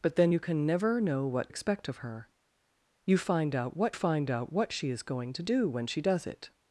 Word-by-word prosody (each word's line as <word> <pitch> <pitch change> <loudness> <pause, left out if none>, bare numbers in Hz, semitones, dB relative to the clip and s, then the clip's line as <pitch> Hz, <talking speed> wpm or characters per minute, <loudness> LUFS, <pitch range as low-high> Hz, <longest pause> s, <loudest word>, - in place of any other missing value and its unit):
But 165 - 0
then 175 -1 +6
you 170 -1 +3
can 160 -3 -1
never 215 +9 +2
know 140 -10 +1
what 125 -2 -2
expect 205 -6 -3
of 135 - -6
her. 115 -2 -11 0.8
You 190 0 +7
find 165 -6 0
out 125 +4 -3
what 225 +3 +1
find 155 -6 0
out 120 +4 -3
what 220 +3 0
she 140 - -2
is 120 -3 -5
going 125 -2 -5
to 170 - -5
do 230 +1 +2
when 120 -3 -4
she 155 +7 -2
does 185 -2 +1
it." - - -10
160 Hz, 235 wpm, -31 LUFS, 130-190 Hz, 0.8 s, You